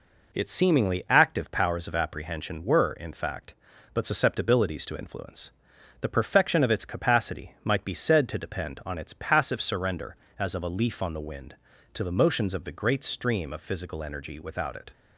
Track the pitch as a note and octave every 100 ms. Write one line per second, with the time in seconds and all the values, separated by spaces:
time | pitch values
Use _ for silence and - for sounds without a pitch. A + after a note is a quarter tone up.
0 | _ _ _ G2+ G2+ - F#3 D3+ G2 F2+
1 | - C3+ D#3 - D#2 - F2+ E2+ E2+ E2
2 | D#2+ D#2 D#2 E2 - D#2+ F2+ D#3+ F2 -
3 | E2 - D2+ C#2 - _ _ - - -
4 | - - B2 - G2 B2 F#2+ D#2 - -
5 | - - G1+ - - _ _ _ - -
6 | - - - G3 - E3 C3 G#2+ - F2+
7 | - A#2+ - A#1+ C2+ _ - G#2 - F2+
8 | - D#3+ C3 - D2 - D2+ C2+ F#2 F2
9 | D#2 - - D#3 - A#2+ - F#2+ F#2+ F2
10 | B1 - _ - G2 F#2 F2 F#2+ A#2+ -
11 | F2+ D#2+ D2+ C#2 C2+ - _ _ _ -
12 | F2+ F2+ D#3+ - G2+ F2+ D#2+ D2+ G#2+ C#3
13 | - - B2 A2 D2+ D2+ - F2 F2+ D#2+
14 | D2+ D2 D2 D2 D#2+ F2+ D2 - - _
15 | _